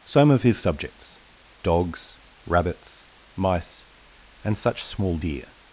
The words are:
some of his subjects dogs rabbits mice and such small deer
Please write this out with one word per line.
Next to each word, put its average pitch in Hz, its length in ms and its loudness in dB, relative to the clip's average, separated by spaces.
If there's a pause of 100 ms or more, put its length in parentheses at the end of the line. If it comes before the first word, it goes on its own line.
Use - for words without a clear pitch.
some 143 280 6
of 131 100 6
his 120 180 4
subjects - 600 -6 (400)
dogs 85 580 -2 (280)
rabbits 87 580 -2 (300)
mice 92 500 -2 (580)
and 107 140 -2
such - 260 -2
small 90 360 -2
deer 76 360 -6 (200)